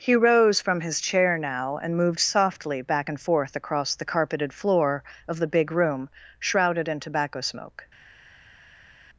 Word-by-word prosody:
He 245 - +5
rose 230 -3 +6
from 185 -3 +1
his 165 -2 -3
chair 185 -2 +3
now 140 -1 -4
and 170 +1 -4
moved 175 -1 +1
softly 175 -9 +1
back 145 +2 -2
and 150 -2 -6
forth 145 -2 -1
across 145 -3 -2
the - - -9
carpeted 155 -4 -2
floor 150 -8 +1 0.2
of 170 -1 -6
the 165 -2 -1
big 160 0 +1
room, 155 -5 -1 0.3
shrouded 175 -4 +1
in 155 -2 -3
tobacco 145 -4 -4
smoke. - - -7
160 Hz, 155 wpm, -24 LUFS, 145-175 Hz, 0.3 s, rose